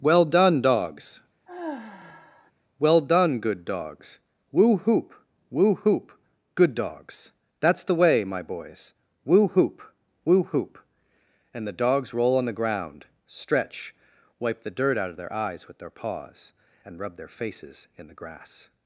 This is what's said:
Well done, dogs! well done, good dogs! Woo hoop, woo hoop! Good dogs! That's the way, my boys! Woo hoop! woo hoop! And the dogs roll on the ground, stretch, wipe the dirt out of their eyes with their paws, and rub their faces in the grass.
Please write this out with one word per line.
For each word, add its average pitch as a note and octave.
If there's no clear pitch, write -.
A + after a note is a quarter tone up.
Well E3
done, E3+
dogs! G2
well D#3
done, D#3
good G2+
dogs! E2
Woo G3+
hoop, -
woo F#3
hoop! -
Good D#3
dogs! D#2+
That's F3
the F3+
way, D#3
my F#2+
boys! E2
Woo F#3
hoop! -
woo F3
hoop! -
And A2
the G2
dogs B2+
roll A#2+
on B2+
the A2
ground, F#2
stretch, -
wipe A#2
the -
dirt C3
out F#2+
of E2+
their F2
eyes G2+
with -
their F2
paws, -
and F2+
rub F#2+
their E2
faces -
in D#2
the D#2
grass. -